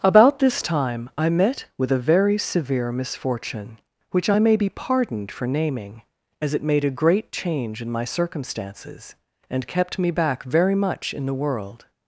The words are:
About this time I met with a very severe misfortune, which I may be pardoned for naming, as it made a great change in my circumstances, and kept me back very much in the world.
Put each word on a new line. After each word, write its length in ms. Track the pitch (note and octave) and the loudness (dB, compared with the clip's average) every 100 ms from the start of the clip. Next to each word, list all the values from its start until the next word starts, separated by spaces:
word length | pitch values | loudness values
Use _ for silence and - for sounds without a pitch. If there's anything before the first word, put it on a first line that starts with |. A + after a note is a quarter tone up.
About 360 | G3 G3+ B3 C#4+ | 8 8 8 6
this 240 | C4 - | 2 2
time 480 | - D#3+ C3 A#2 A#2+ | -2 0 0 -2 -6
I 140 | - D#3+ | -2 0
met 380 | E3+ G3+ C4+ - - | 2 2 0 -12 -4
with 140 | B2+ | 0
a 80 | C3 | 2
very 400 | B2 F3 G3+ G#3 | 4 4 4 0
severe 520 | - F3 C3 B2+ A#2+ | 0 -2 0 -2 -2
misfortune, 880 | B2 B2+ - C3+ A#2+ - A2 G#2+ A2+ _ _ _ | -4 -6 -6 -4 -4 -6 -10 -10 -16 _ _ _
which 220 | F3+ G3 | -2 2
I 100 | G#3 | 4
may 160 | A3 | 4
be 140 | A3 G3+ | 4 2
pardoned 600 | - - C4 B3 G#2+ G2+ | -4 -2 0 0 -4 -6
for 160 | - | -6
naming, 580 | B2 C#3+ D#3+ B2+ G2+ A2 _ _ _ _ | -2 0 -2 -4 -8 -14 _ _ _ _
as 120 | D3 | -4
it 100 | C#3+ | -2
made 220 | D3+ D3 | 0 2
a 60 | C#3+ | 0
great 420 | C3 D#3+ G3 - | 2 2 2 -2
change 480 | - F3+ D#3 A2+ G#2+ | -8 -4 -2 -4 -6
in 100 | A#2 | -6
my 140 | A#2 | -4
circumstances, 1120 | A#2+ - F3 D#3 B2+ - G2 - G#2+ - - - _ _ _ | -4 -4 -4 -4 -8 -8 -8 -10 -16 -16 -20 -20 _ _ _
and 180 | C3 C3 | -6 -4
kept 320 | F3+ F3+ - | -2 -2 0
me 120 | F3 | -2
back 340 | E3 D#3+ C3 | 0 -2 -2
very 280 | B2+ D#3 F#3+ | 0 2 2
much 400 | G3 G3 C#3 - | 2 -2 -4 -8
in 120 | - | -6
the 80 | C3+ | -4
world. 540 | C3+ D3 A#2+ G2 A2 - _ | -2 -2 -4 -6 -12 -20 _